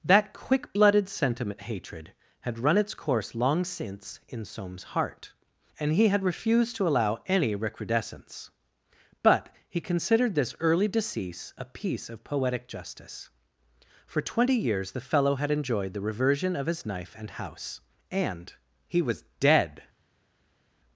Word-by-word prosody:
That 205 +2 +6
quick 265 +3 -1
blooded 205 -1 +6
sentiment 125 - -2
hatred 90 -7 -8 0.3
had 120 -2 -5
run 150 - +4
its 210 +1 +1
course 120 -7 -2
long 135 +9 +2
since 100 - -7
in 115 -3 -7
Soames' 95 -3 -9
heart, - - -3 0.5
and 150 0 +1
he 220 +7 +6
had 200 -1 +2
refused 230 +6 +2
to 195 -4 +1
allow 115 -7 +2
any 185 - +3
recrudescence, 110 +2 -4 0.7
but - - +5 0.2
he 170 - -2
considered 215 +7 +2
this 145 -7 0
early 165 +5 +4
decease 190 - -3
a - - -9
piece - - -5
of 115 -1 -12
poetic 125 -3 -1
justice. - - -11 0.8
For - - -1
twenty 245 +3 +2
years 100 - 0
the 130 - -6
fellow 140 +2 +3
had 145 +2 -1
enjoyed 120 -11 -1
the 100 - -5
reversion 135 - +1
of 140 +1 -3
his 170 0 -2
knife 90 -5 -7
and 110 -1 -9
house, - - -8 0.3
and, 105 - -3 0.3
he - - +2
was - - -3 0.2
dead! - - +5
140 Hz, 145 wpm, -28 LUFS, -, 0.8 s, That